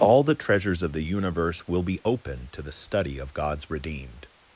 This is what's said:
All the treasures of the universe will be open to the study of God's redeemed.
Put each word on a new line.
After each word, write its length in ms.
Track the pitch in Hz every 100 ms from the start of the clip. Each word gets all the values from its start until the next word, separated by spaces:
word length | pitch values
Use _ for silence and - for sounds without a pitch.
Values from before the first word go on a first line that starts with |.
All 220 | 101 127
the 100 | 143
treasures 480 | 151 - 101 98 87
of 120 | 85
the 100 | 76
universe 640 | 78 101 95 85 82 85 -
will 160 | 90
be 160 | 90 92
open 420 | 107 123 - 64 62
to 100 | -
the 100 | 73
study 460 | - - 104 82 67
of 160 | 69
God's 340 | - 76 76 -
redeemed. 600 | 78 73 73 65 62 - _ _